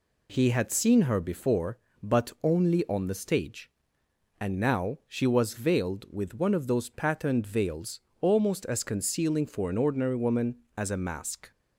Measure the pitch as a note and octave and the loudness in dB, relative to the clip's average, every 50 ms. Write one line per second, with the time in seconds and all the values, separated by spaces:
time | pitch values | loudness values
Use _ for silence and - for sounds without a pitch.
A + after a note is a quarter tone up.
0 | _ _ _ _ _ _ - C3 B2+ B2 A#2+ B2 G#2+ - - - - A3+ B3 A#3+ | _ _ _ _ _ _ 0 2 2 4 4 2 0 0 -2 0 4 6 6 6
1 | F#3 B2+ A2+ F#2+ E2 F2+ E2+ - - C3+ A#2+ F2+ E2 F2+ - _ _ _ _ _ | 6 4 2 0 0 -2 -8 -2 0 0 2 2 0 -4 -6 _ _ _ _ _
2 | - G#2 A#2+ A#2+ A#2+ - - _ - D#3 E3 F3 F3+ F3 E3+ F3 - - G2+ G2+ | -2 2 2 2 2 0 -10 _ 0 2 2 4 4 2 2 2 0 0 -2 -2
3 | F#2+ F2+ F#2+ - - - E3+ B2 D#2+ C#2+ - - - _ _ _ _ _ _ _ | 0 -2 -4 -6 -2 -2 -2 -2 -2 -4 -12 -18 -20 _ _ _ _ _ _ _
4 | _ _ _ _ _ _ _ _ G#2 G2+ F#2+ F#2 G#2+ C3 B2+ F#2+ F2 G2+ C#3 - | _ _ _ _ _ _ _ _ -4 -4 -2 0 0 0 0 0 -2 -4 -6 -8
5 | _ _ - - C3+ B2+ A#2+ A#2+ A#2 A2 - A#2 A2+ D#3+ F3+ C3+ F#2 F2+ F#2+ F#2+ | _ _ -4 -2 0 2 4 2 2 0 -4 -4 0 0 2 2 0 -2 -4 -6
6 | - - - G2+ G2+ F2+ - A2+ F3 G3+ G#3 F3 C#3 B2 B2 B2 A#2 - _ - | -10 -10 -6 -6 -6 -6 -4 -2 0 0 0 0 0 0 0 0 0 -4 _ -4
7 | - D#3 D#3 - - D3 C3 A#2+ G#2+ G2+ G2+ A2+ G2+ F2 D2+ D#2 E2 - - - | -2 -2 -2 -2 -2 0 0 0 0 0 -2 0 0 0 -2 -6 -10 -12 -14 -14
8 | _ _ _ _ - F3+ G#3 A3 G#3+ G3+ F#3+ F#3 - - A#2+ - - - A2+ G2 | _ _ _ _ 2 2 4 4 2 2 0 -2 -4 -4 -4 -4 -2 -4 -4 -2
9 | F#2 - - - E3 D#3+ D#3 D3+ D3 - - - F#2+ F2 F#2 G#2+ C3+ D3 C#3 C3 | -2 -4 -2 0 0 0 2 0 -2 -2 -2 -4 -2 0 0 0 0 0 0 0
10 | C3 C3 B2+ A#2+ A#2+ A#2+ A#2 A#2 A#2 A#2+ A#2+ - _ _ _ - G#2 F#2+ G#2 F#2+ | -2 -2 -2 0 0 2 2 2 0 -2 -4 -6 _ _ _ -6 -4 -4 -2 -4
11 | F#2 F2+ E2 D2 - - - _ - - _ _ _ _ _ | -4 -4 -6 -6 -8 -10 -12 _ -16 -20 _ _ _ _ _